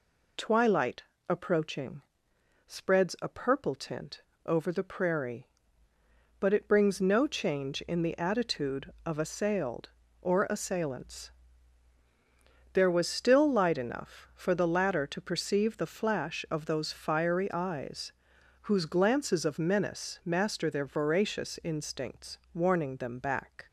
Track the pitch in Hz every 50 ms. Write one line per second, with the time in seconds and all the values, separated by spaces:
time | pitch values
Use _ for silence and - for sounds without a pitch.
0 | _ _ _ _ _ _ _ - - - 214 226 240 226 196 156 127 123 - -
1 | - _ _ _ _ - 175 - - - 180 160 156 - - 160 135 120 - 143
2 | _ _ _ _ _ _ _ _ _ _ _ _ _ _ - - _ - 190 190
3 | 190 175 - - - 160 _ - - 240 269 285 - 156 135 _ - - 131 -
4 | 156 143 - - _ _ _ _ _ - 165 165 156 185 165 196 185 190 - -
5 | 190 170 165 156 135 123 120 120 127 _ _ _ _ _ _ _ _ _ _ _
6 | _ _ _ _ _ _ _ _ - 196 208 - - _ 208 208 208 202 185 -
7 | 190 185 196 226 285 294 - - - 190 147 143 139 135 147 - - - 170 175
8 | 165 170 - - 170 175 214 240 226 - - - 147 135 135 139 156 180 - -
9 | - 165 160 147 156 - - - 208 208 214 190 151 123 - - - - _ _
10 | _ _ _ _ - 185 180 190 - - 214 - - - 190 180 165 143 127 127
11 | - - - - - - - _ - - - _ _ _ _ _ _ _ _ _
12 | _ _ _ _ _ _ _ _ _ _ _ _ _ - _ 190 185 185 170 175
13 | 170 - - - - 240 254 285 302 294 262 214 185 170 160 135 120 117 - -
14 | - - - - - - - - - 190 180 170 180 170 170 180 190 196 185 156
15 | 139 - - 185 - - 180 - - - 202 202 208 226 220 - 170 - - -
16 | - 220 214 180 143 160 - - - - - 156 156 - 160 156 156 - - -
17 | - - 156 156 165 170 175 180 196 - - 170 180 190 170 139 - - - -
18 | - - _ _ _ _ _ _ _ _ _ _ _ - - 190 165 151 - 175
19 | 190 214 254 294 - - 196 160 - 156 139 - 160 170 196 208 170 - - -
20 | - - - - _ 175 170 180 202 214 - - - 156 - 143 143 135 - 160
21 | 147 151 156 185 214 - - - - - - - - 170 156 151 151 - - -
22 | 127 107 - - - - - _ _ _ - 170 170 185 185 170 151 135 131 127
23 | 131 120 120 127 - 139 131 - - - _ - - _